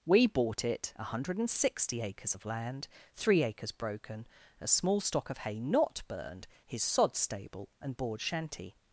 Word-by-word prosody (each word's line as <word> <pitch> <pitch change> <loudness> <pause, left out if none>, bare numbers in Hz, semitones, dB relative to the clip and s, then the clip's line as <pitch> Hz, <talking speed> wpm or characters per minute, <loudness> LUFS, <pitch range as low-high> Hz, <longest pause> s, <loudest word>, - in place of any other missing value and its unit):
We 200 +9 +9
bought 120 - +1
it, 120 - -2
one 110 - -8
hundred 135 - -4
and 235 +1 +1
sixty 125 - +1
acres 100 -2 -3
of 95 - -17
land, 115 +5 -5 0.3
three 195 -7 +5
acres 110 -3 -3
broken, 110 0 -8 0.3
a - - -7
small 195 +3 +6
stock 150 -8 -1
of 135 - -6
hay 105 0 -6
not 120 - +2
burned, - - -10 0.2
his - - -4
sod - - +4
stable - - -3
and 135 -3 -7
board 115 -4 -4
shanty. 155 - -4
120 Hz, 175 wpm, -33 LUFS, 110-165 Hz, 0.3 s, We